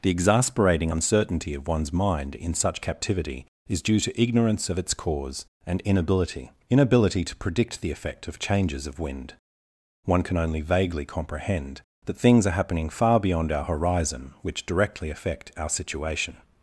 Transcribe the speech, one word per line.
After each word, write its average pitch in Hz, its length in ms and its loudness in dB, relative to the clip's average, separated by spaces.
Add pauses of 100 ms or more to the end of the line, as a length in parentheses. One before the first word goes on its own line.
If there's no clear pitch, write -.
The 98 60 4
exasperating 90 800 2
uncertainty 82 640 0
of 69 120 -8
one's 80 260 -2
mind 87 440 -2
in 85 180 -4
such - 260 -2
captivity 76 680 -4 (200)
is 85 160 -4
due 110 180 2
to - 220 -2
ignorance 117 460 2
of 90 100 -2
its - 160 -4
cause 69 500 -6 (220)
and 90 140 -2
inability 92 720 0 (180)
inability 120 540 6
to - 100 -8
predict - 460 -2
the 82 100 -4
effect - 380 -8
of - 100 -12
changes 82 480 -2
of 71 140 -10
wind. 67 320 -8 (720)
One 90 180 4
can 90 140 -2
only 80 240 0
vaguely 82 460 0
comprehend 73 760 -6 (240)
that - 140 -6
things 120 280 6
are 87 100 0
happening 82 340 -2
far 117 280 4
beyond 85 320 0
our 73 140 -2
horizon 78 800 -2
which - 240 -8
directly 90 440 -2
affect - 460 -8
our 76 140 -4
situation. - 640 -6 (260)